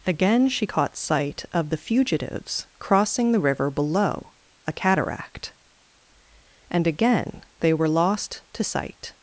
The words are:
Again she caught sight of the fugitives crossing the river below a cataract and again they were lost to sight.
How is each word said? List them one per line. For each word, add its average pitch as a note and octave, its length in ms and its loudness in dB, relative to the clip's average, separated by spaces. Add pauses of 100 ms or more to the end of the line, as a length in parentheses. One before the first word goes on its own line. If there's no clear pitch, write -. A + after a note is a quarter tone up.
Again G#3 420 4
she - 160 -2
caught - 320 -2
sight C#3+ 560 -2
of D#3+ 160 -2
the D3+ 100 -2
fugitives - 880 -2 (100)
crossing G#3+ 540 2
the A3+ 80 4
river C#3 300 2
below D3+ 640 -2 (340)
a D#3 60 -4
cataract - 840 -2 (1160)
and E3+ 160 2
again F3 560 0 (180)
they D#3+ 140 4
were D#3+ 140 2
lost E3+ 540 0 (100)
to - 120 -4
sight. - 600 -6